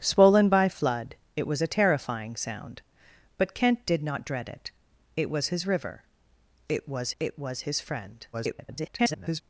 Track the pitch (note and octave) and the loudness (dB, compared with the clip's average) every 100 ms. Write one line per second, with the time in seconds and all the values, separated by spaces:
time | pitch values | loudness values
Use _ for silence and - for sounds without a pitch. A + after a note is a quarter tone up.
0 | - - G3 G#3 G3+ F#3+ F#3+ - C#3 A#2+ | 0 8 8 8 6 4 2 2 -2 0
1 | A#2 - _ - C#3+ C#3+ D#3+ - G3+ C#3+ | -8 -14 _ -6 -4 -2 -2 2 2 2
2 | - A#2 A2 A2+ - G2+ F2 - _ _ | -2 -6 -8 -8 -8 -8 -12 -16 _ _
3 | _ _ _ - F#3+ - B3 A#3+ - E3 | _ _ _ -2 -2 4 2 2 2 0
4 | D3+ C#3 - C3 G#2+ - - _ _ _ | 0 -6 -4 -6 -6 -12 -16 _ _ _
5 | _ - D3+ D3 C#3 F3 F3+ F#3 F2+ - | _ -4 -2 -2 -2 -4 0 -2 -2 -12
6 | _ _ _ _ _ _ - C#3+ - C3+ | _ _ _ _ _ _ -4 -4 -4 -6
7 | B2 - D#3+ - C#3 B2+ - C#3+ - C3 | -6 -4 -6 -4 -8 -6 -6 -6 -6 -8
8 | G2 A2+ - A2+ A2+ - - - D#3 - | -8 -18 -10 -6 -6 -8 -14 -10 -10 0
9 | A#3 - E3+ D#3+ | 0 0 -4 -6